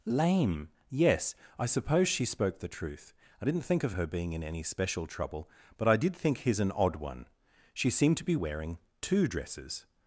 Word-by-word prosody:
"Lame?" 125 - +2 0.2
"Yes; - - +3 0.2
I 120 - 0
suppose 155 +9 +3
she 180 -9 +2
spoke 100 -5 -1
the - - -6
truth. 75 -2 -10 0.3
I - - -8
didn't 160 +6 +1
think 175 -2 +1
of 135 -8 0
her 90 -3 -2
being 85 0 -4
in 80 - -5
any 80 +1 -6
special 90 -1 -2
trouble, 75 0 -7 0.3
but 110 - -1
I 110 -1 +8
did 180 +2 +1
think 155 -7 0
his 120 -5 +1
an 100 -2 +2
odd 95 -3 +2
one. 65 -5 -10 0.5
She 130 - +2
seemed 150 +6 +5
to - - -4
be 175 - +2
wearing 80 - -3 0.2
two 190 -1 +3
dresses." 95 - -6
105 Hz, 195 wpm, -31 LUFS, -, 0.5 s, I